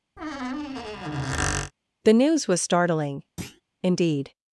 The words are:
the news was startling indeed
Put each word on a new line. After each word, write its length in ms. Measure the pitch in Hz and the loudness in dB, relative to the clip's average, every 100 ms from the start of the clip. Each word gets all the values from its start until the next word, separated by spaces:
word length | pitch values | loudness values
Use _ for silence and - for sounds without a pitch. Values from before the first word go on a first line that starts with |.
| _ - 311 269 254 294 294 262 214 208 170 147 131 127 50 - - _ _ _ | _ -12 -10 -8 -8 -8 -8 -10 -10 -10 -8 -6 -4 -2 -2 -2 -6 _ _ _
the 80 | 220 | 4
news 360 | 226 285 320 - | 6 6 2 2
was 120 | 175 | -2
startling 640 | - 175 175 160 147 139 _ - - - _ _ | 2 2 2 0 -2 -6 _ -14 -14 -16 _ _
indeed 480 | 185 180 170 143 135 _ _ | 0 2 2 0 -4 _ _